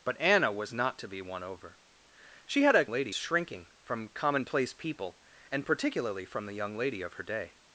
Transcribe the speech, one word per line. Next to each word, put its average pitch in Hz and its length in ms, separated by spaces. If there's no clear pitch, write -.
But 123 160
Anna 170 320
was 104 220
not 120 260
to 113 80
be 95 140
won 92 220
over. 90 340
She - 180
had 277 120
a 165 140
lady 117 260
shrinking 160 520
from 113 260
commonplace 139 680
people, 143 460
and 139 140
particularly 120 600
from 104 200
the 101 80
young 104 220
lady 113 260
of 87 120
her 92 100
day. 104 300